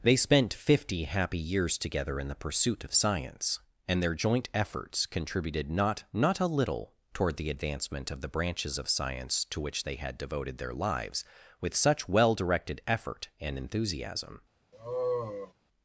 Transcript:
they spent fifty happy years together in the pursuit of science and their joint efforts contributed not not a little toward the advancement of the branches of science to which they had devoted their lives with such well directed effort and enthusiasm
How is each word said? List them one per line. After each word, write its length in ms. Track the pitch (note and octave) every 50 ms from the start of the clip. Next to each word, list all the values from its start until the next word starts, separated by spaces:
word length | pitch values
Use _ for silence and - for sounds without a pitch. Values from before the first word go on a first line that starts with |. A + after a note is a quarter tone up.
| -
they 120 | A#2 C3
spent 400 | B2+ - - D3+ C#3 B2+ F#2+ -
fifty 480 | - - - D3 C#3 - - G2 E2+ D#2+
happy 340 | C#2 D#2 G2 F2+ - -
years 400 | E2+ D#2 D#2+ F#2 G2 F2+ D#2+ -
together 420 | - - D2+ - D2 C2+ D2+ C2+ C#2
in 80 | C#2
the 80 | C#2 C#2
pursuit 480 | - - D#2 - - - A#2+ G#2+ - -
of 100 | - -
science 640 | - - G#2+ G2+ E2 C2 - - - - - - - - _ _ _ _
and 140 | - F2+ F2+
their 140 | F2 E2+ E2
joint 340 | E2 - A2 A#2 B2+ A#2+ -
efforts 540 | - G#2+ G#2 - - C#2+ - - - - -
contributed 640 | - - F2+ D#2 D2 - F#2+ D#2+ E2 D2+ D#2 C#2 C#2+
not 360 | D#2+ F#2+ G2+ G#2 G#2 - - _
not 280 | - G2+ C3+ F3 F#3+ -
a 80 | F#3
little 480 | E3+ D#3 C#3 C3 - C2+ A1+ G#1+ - _ _ _ _ -
toward 240 | - G2+ F2 D2+
the 140 | - D#2 D2+
advancement 600 | C#2+ C#2 - D2+ C#2+ C#2+ - - - C#2 C2 -
of 120 | D2 C2+
the 60 | C#2+
branches 500 | C#2+ - D#2+ E2+ F2 E2 - - D#2+ C2+
of 100 | C#2+ -
science 560 | - - - C#2+ C2 C2+ C2 B1+ B1 - - -
to 140 | _ - D#2
which 240 | D2 C#2+ - - -
they 120 | D2+ C#2
had 200 | C2+ C#2 C2 B1
devoted 420 | - C#2+ C2 D2+ C#2+ C2+ C2+ C2
their 140 | B1 C2 B1
lives 540 | B1 C#2+ F#2 G#2 D#2+ B1 A1+ G1+ G1+ - - - - - - - - _
with 160 | - F2 -
such 320 | - - C#3+ D3+ - -
well 260 | - F2+ G#2+ A#2 A2+ A2+
directed 460 | G2 F#2 F2 F2+ E2 - - D2 - _
effort 400 | - A2+ A2+ - - - - - - _ _
and 160 | D#2+ D2 C#2
enthusiasm 840 | C2+ C2 B1+ - G#2+ A2+ G2+ E2+ C2 A#1+ G1+ - - - - - - _ _ _ _ _ _ B4+ C5 - A#2+ - B4+ B4+ B4 B4 A#4+ A#2 G#2+ G#2 G2+ G2 F#2+ _ _ _ _ _ _